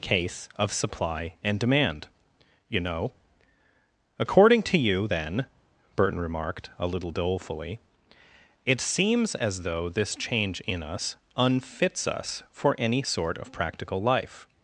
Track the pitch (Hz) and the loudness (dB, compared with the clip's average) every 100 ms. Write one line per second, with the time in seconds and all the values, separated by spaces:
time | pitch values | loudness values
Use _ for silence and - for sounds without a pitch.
0 | - 101 87 - - - 104 - 110 - | 2 2 0 -8 -14 -4 -2 -2 -4 -4
1 | 85 80 82 - 104 104 120 139 120 76 | -4 -4 -8 -4 -2 0 2 4 2 -2
2 | - _ _ _ _ _ _ 101 87 82 | -12 _ _ _ _ _ _ -2 -2 -4
3 | 110 _ _ _ _ _ _ _ _ _ | -6 _ _ _ _ _ _ _ _ _
4 | _ - 117 - 214 233 - 175 113 92 | _ -4 6 8 10 8 4 2 4 2
5 | 107 85 78 101 135 _ _ _ _ - | 0 -2 -2 -4 -6 _ _ _ _ 0
6 | 98 87 85 80 78 - - - 87 90 | 2 2 -4 -4 -4 -6 -14 -6 -4 -2
7 | 87 82 90 92 - 78 78 110 _ _ | -4 -2 -2 -2 -4 -8 -8 -10 _ _
8 | _ - - - - _ - 131 - - | _ -20 -20 -20 -20 _ 0 0 0 0
9 | 202 233 226 - 110 92 87 82 87 85 | 2 2 0 0 -2 -2 -2 -2 -2 0
10 | 104 - - 113 101 90 - 90 76 90 | -2 -4 -2 0 0 -4 -6 -6 -6 -6
11 | - - _ - 127 127 - - 185 - | -8 -10 _ 0 2 2 -2 0 0 0
12 | - - - - - - 143 139 117 123 | -4 -4 -8 -10 -14 0 0 2 2 0
13 | 131 - 85 82 - - 82 - - 95 | 0 -2 -2 -4 -8 -4 -4 -4 -6 -2
14 | 113 127 - - - _ | 0 0 -2 -16 -20 _